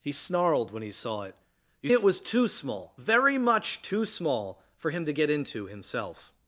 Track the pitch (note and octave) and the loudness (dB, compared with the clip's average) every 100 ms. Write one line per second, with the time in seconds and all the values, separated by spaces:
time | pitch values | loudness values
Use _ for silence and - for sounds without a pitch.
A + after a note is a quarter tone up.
0 | C#3+ C#3 - F3+ F3 C#3+ G#2+ A2 G#2+ G2 | 2 0 2 2 4 2 0 -6 -4 -4
1 | A#2 G#2+ G2 - _ _ _ _ C3+ B3 | -4 -4 -6 -14 _ _ _ _ 2 6
2 | G3+ F#3 - A#3 A#3+ - C3+ G2+ F2 - | 6 2 0 2 2 0 -2 -8 -10 -10
3 | B2+ A#3 C4+ C#4 A#3+ A3 - - - G3+ | 2 2 4 2 2 2 0 -4 -4 -2
4 | A3 - E3 A#2+ G2 - _ _ D#3+ E3+ | 0 -2 0 -2 -4 -12 _ _ -6 -4
5 | D#3 D3 D3+ D3 C#3 A2+ F#2+ G2+ - A#2+ | -4 0 0 0 -2 -8 -10 -8 -6 -6
6 | G2 E2 - _ | -6 -12 -20 _